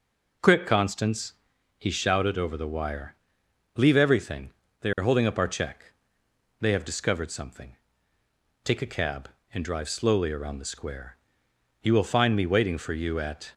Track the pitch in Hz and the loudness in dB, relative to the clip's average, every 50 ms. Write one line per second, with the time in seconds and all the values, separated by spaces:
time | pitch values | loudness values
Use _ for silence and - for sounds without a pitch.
0 | _ _ _ _ _ _ _ _ - 190 180 170 180 - 113 101 101 98 - - | _ _ _ _ _ _ _ _ 6 6 6 6 4 2 2 2 2 0 -2 -2
1 | 110 107 110 - - - _ _ _ _ _ _ _ _ _ _ - 101 85 - | -2 -2 -2 -2 -8 -12 _ _ _ _ _ _ _ _ _ _ -4 -4 -4 0
2 | - 101 92 95 95 101 98 90 87 80 78 76 80 76 78 80 78 76 73 71 | 0 2 2 2 2 0 0 -2 -4 -4 -4 -6 -6 -6 -4 -4 -4 -4 -6 -8
3 | 69 - _ _ _ _ _ _ _ _ _ _ _ _ _ - 120 151 139 139 | -12 -14 _ _ _ _ _ _ _ _ _ _ _ _ _ 2 4 6 6 6
4 | 143 139 135 101 - - 82 69 67 67 _ _ _ _ _ _ - 107 101 - | 6 6 4 2 2 -4 -10 -10 -10 -16 _ _ _ _ _ _ -4 -2 -2 0
5 | 92 117 131 123 117 107 - - 92 87 - - 87 71 - _ - - _ _ | 2 2 4 4 2 2 2 0 -2 -2 -2 -4 -6 -6 -8 _ -20 -20 _ _
6 | _ _ _ _ _ _ _ _ _ _ _ _ 110 110 101 95 80 - - - | _ _ _ _ _ _ _ _ _ _ _ _ 0 0 0 0 -2 -6 -10 -2
7 | - 113 98 85 82 76 - - 73 73 - - - 64 - _ _ _ _ _ | -2 -2 0 0 -4 -8 -8 -12 -12 -12 -14 -16 -18 -18 -20 _ _ _ _ _
8 | _ _ _ _ _ _ _ _ _ _ _ _ _ - 120 - 135 - - - | _ _ _ _ _ _ _ _ _ _ _ _ _ -2 -2 -2 -2 -8 -4 -4
9 | 85 73 71 69 69 - _ _ _ _ - - 78 87 85 78 76 - - - | -4 -4 -4 -6 -12 -16 _ _ _ _ -8 -6 -4 -4 -4 -6 -6 -8 -8 -2
10 | - 113 110 98 87 78 76 71 73 73 73 69 69 - - - - 78 69 67 | 2 2 2 2 2 -2 -4 -6 -6 -8 -8 -8 -10 -12 -12 -10 -10 -10 -10 -10
11 | 65 64 - _ _ _ _ _ _ _ _ _ _ _ _ _ - 110 113 107 | -14 -18 -20 _ _ _ _ _ _ _ _ _ _ _ _ _ 0 2 4 4
12 | 92 - - 120 120 117 110 101 95 85 92 110 113 95 85 76 - - 82 78 | 2 4 4 4 6 6 4 2 2 4 2 2 2 2 -2 -4 -6 -6 -6 -4
13 | 85 82 80 82 76 76 76 - - - - | -4 -4 -2 -4 -4 -6 -8 -10 -14 -20 -18